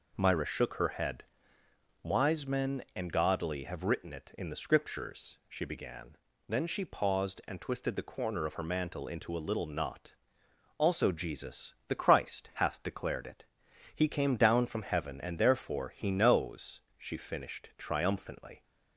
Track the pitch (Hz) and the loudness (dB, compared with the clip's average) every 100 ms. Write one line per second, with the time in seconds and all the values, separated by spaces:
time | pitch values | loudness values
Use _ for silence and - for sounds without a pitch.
0 | _ - 95 87 71 - 120 - 85 - | _ 2 4 4 0 0 0 2 -2 0
1 | 76 - - _ _ _ _ _ _ _ | -4 -4 -16 _ _ _ _ _ _ _
2 | 80 101 143 160 135 135 135 139 - 104 | -2 2 2 0 -2 -2 0 -4 -6 -6
3 | 90 82 87 95 85 73 64 87 92 - | 0 2 4 2 0 -4 -4 -4 0 0
4 | 85 69 - - 87 76 - 151 - - | -2 -12 -12 -8 -6 -6 2 2 2 -8
5 | 57 - - - _ - - 71 65 62 | -8 -10 -14 -16 _ -8 -8 -6 -10 -12
6 | 60 - _ _ - 117 170 - 185 - | -16 -20 _ _ -4 -2 -2 -4 -6 -2
7 | 101 95 95 - - 92 - 123 - 98 | 2 2 0 -4 -8 -8 -4 -2 -2 -4
8 | - - 117 98 78 - 82 92 87 78 | -8 -4 -2 0 -2 -2 -2 -2 -2 -4
9 | 65 82 - 85 78 107 78 73 73 - | -6 -6 -4 -4 0 -2 -2 -2 -4 -4
10 | - _ _ _ _ _ _ _ 156 175 | -20 _ _ _ _ _ _ _ 2 4
11 | 107 82 85 73 67 - - _ _ 127 | 0 0 -4 -4 -6 -10 -12 _ _ 0
12 | - 135 - - - - 87 - - - | 6 6 6 -8 -10 0 0 0 -8 -2
13 | 82 69 65 - - _ _ - - - | -2 -2 -6 -16 -20 _ _ -20 -20 0
14 | 151 - 143 120 110 120 123 113 - 87 | 0 2 2 6 6 6 2 -4 0 0
15 | 73 67 80 85 113 131 - 71 65 - | 0 -6 -6 4 4 4 0 -4 -4 -4
16 | 98 95 117 98 62 58 - - _ _ | 0 4 6 6 2 -8 -12 -12 _ _
17 | - 76 - 78 65 - - - - 76 | -8 -8 -6 -8 -6 -12 -14 -14 -4 0
18 | 87 98 - - - - _ _ _ | 2 0 -4 -12 -14 -18 _ _ _